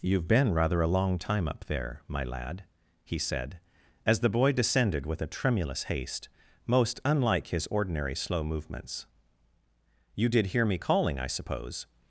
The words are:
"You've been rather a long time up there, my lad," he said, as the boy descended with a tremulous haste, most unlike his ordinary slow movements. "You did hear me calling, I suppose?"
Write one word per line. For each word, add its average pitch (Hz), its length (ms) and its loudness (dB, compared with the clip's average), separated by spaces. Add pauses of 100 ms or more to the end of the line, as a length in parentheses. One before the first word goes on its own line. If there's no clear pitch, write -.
"You've 90 260 2
been 113 260 6
rather 82 280 4
a 82 60 4
long 92 320 2
time 104 280 0
up - 180 -6
there, 60 420 -4
my 71 160 -4
lad," 64 400 -6 (400)
he - 160 -4
said, 67 400 -4 (460)
as 110 160 4
the 117 80 4
boy 120 220 4
descended 113 540 2
with 80 160 -2
a 87 60 -2
tremulous 90 560 -2
haste, - 440 -6 (380)
most 120 400 2
unlike 127 420 2
his 82 200 -2
ordinary 82 480 -2
slow 85 280 -2
movements. 78 640 -6 (1080)
"You 110 120 2
did 110 200 4
hear 117 180 2
me 98 120 2
calling, 123 420 0
I 65 80 -4
suppose?" - 580 -6 (240)